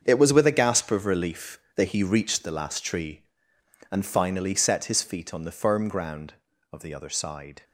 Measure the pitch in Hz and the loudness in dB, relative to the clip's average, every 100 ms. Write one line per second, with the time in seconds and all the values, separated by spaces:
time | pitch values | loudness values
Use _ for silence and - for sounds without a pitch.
0 | - 123 143 143 151 135 120 120 - 104 | 4 6 8 8 6 4 4 2 0 -2
1 | 101 90 87 80 - - _ - 92 104 | 2 0 -2 -6 -14 -16 _ -2 0 0
2 | 95 110 95 - 87 78 73 - - 90 | 2 2 2 -4 -4 -6 -6 -8 -6 -6
3 | 80 78 _ _ _ _ _ _ - 98 | -6 -12 _ _ _ _ _ _ -6 -6
4 | 95 104 90 92 95 98 - 95 - 110 | -2 0 0 -2 -2 0 0 0 -2 -4
5 | - 90 82 82 80 - 110 107 107 98 | -2 -10 -10 -10 -10 -2 0 0 0 -4
6 | 82 76 76 - _ _ _ 76 82 71 | -6 -10 -12 -18 _ _ _ -14 -12 -12
7 | 76 - 80 73 71 71 _ | -8 -6 -6 -10 -14 -20 _